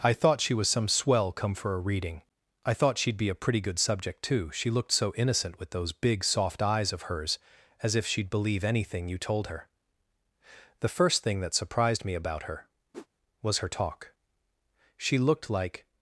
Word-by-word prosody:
I 120 -1 +6
thought 150 +5 +4
she 125 - +3
was 105 -3 +2
some 115 -3 +3
swell 110 - +4
come 100 +2 -3
for 100 0 -3
a - - -3
reading. 90 -3 -4 0.4
I - - +3
thought - - +3
she'd 120 -4 +1
be 105 -1 0
a 95 - -5
pretty 115 -4 +1
good 95 -3 -5
subject, 95 +1 0
too, 80 - -1
she 115 +9 -1
looked 120 0 -1
so 100 -2 +4
innocent 115 -7 +1
with 95 - -11
those 85 -2 -4
big 105 +3 0
soft 95 -3 +2
eyes 105 -1 +2
of 90 -1 -9
hers, 80 -3 -2 0.5
as 110 -1 +2
if 115 -2 +1
she'd 105 -3 -1
believe 105 -2 0
anything 105 -5 -1
you 90 +1 -6
told 105 +1 -2
her. 80 -1 -11 1.1
The - - 0
first 180 -1 +4
thing 100 -4 -1
that 90 -3 -5
surprised 115 +4 +2
me 95 -2 -4
about 80 -3 -5
her, - - -10 0.7
was - - +2
her - - -4
talk. - - -5 0.9
She 135 - +2
looked 145 +5 +2
like 95 -5 -4
100 Hz, 195 wpm, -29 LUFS, 90-115 Hz, 1.1 s, I